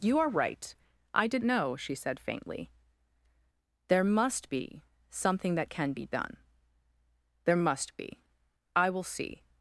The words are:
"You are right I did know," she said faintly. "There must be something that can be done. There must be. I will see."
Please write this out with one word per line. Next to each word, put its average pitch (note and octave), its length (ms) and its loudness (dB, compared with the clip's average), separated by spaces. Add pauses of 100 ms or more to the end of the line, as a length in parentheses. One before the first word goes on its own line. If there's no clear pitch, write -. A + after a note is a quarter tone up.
"You A#3 160 4
are D#4 120 4
right D3 460 -2 (380)
I G#3+ 140 2
did A#3+ 160 0
know," F#3 320 2
she C#3 180 -6
said C3 240 -4
faintly. - 520 -8 (1160)
"There F#3 160 4
must A3 460 0
be - 360 -6 (260)
something F#3 460 0
that D#3+ 140 -2
can C#3+ 220 -2
be C#3 140 -6
done. - 320 -4 (1080)
There E3+ 100 4
must E3 400 0
be. - 240 -12 (560)
I F3+ 140 6
will F#3 140 -4
see." - 380 -8 (180)